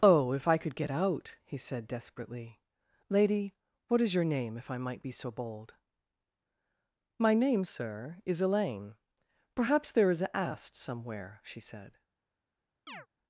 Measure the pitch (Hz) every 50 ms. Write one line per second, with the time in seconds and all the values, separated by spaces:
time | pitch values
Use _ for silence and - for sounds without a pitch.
0 | - 202 175 151 131 123 131 139 - 170 165 156 - 156 135 - 147 - 135 151
1 | 185 196 165 - - - - _ _ _ - 131 - - 139 120 113 110 127 117
2 | - - _ - 117 101 117 123 117 117 110 _ _ _ _ _ _ _ _ _
3 | _ _ 196 202 208 196 208 208 202 196 _ _ _ _ _ _ _ _ 240 233
4 | 233 214 175 180 170 160 151 135 123 113 110 117 - - 131 123 127 127 123 -
5 | - 135 123 - - 127 113 127 120 117 107 107 110 - - _ _ _ _ _
6 | _ _ _ _ _ _ _ _ _ _ _ _ _ _ _ _ _ _ _ _
7 | _ _ _ _ 226 220 220 220 247 277 262 196 190 - - - 123 110 107 104
8 | 117 147 170 180 _ 180 180 160 190 190 196 208 208 147 113 98 101 101 110 _
9 | _ _ _ _ _ _ _ _ _ _ _ - 240 226 294 302 294 - - 233
10 | 208 185 175 156 185 - - 196 180 139 104 - - - - - - - 123 117
11 | 117 120 110 104 92 98 107 110 _ - - 117 - - - 104 98 95 _ _
12 | _ _ _ _ _ _ _ _ _ _ _ _ _ _ _ _ _ - 247 180
13 | - _ _ _ _